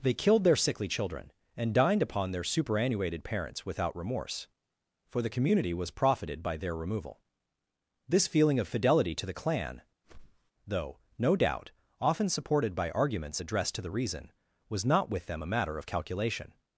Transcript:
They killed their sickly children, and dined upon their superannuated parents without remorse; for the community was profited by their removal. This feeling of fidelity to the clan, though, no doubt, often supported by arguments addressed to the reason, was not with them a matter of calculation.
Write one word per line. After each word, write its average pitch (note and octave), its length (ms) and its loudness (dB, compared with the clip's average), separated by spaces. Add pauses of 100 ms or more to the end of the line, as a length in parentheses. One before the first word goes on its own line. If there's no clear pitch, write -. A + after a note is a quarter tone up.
They B2+ 140 2
killed G#3+ 280 4
their F3 120 8
sickly A#2 320 0
children, E2+ 440 -4 (240)
and A#2 200 0
dined F3 260 6
upon G2 300 0
their F2+ 120 -2
superannuated G#2+ 800 0
parents E2 420 -6
without F2 300 -2
remorse; F#2+ 520 -6 (600)
for A#2+ 140 -2
the A2+ 80 -2
community B2+ 460 2
was F2 160 -4
profited E2 500 0
by E2+ 160 -2
their E2+ 180 -4
removal. E2 460 -6 (880)
This F3 160 4
feeling D3+ 340 4
of G#2 80 -2
fidelity B2 460 2
to - 140 -6
the F#2 100 -8
clan, D#2 460 -4 (840)
though, F2 340 -4 (180)
no C3+ 180 2
doubt, D2+ 360 0 (280)
often E3 300 2
supported C3+ 440 0
by F2 180 -2
arguments G2 500 -2
addressed F#2 340 -2
to - 80 -6
the F2+ 80 -6
reason, F2+ 400 -4 (400)
was G2+ 160 -2
not D#3+ 240 2
with F#2 160 -2
them D#2 160 -6
a E2+ 120 -4
matter D#2+ 260 -2
of D2 100 -8
calculation. F#2 680 -4 (240)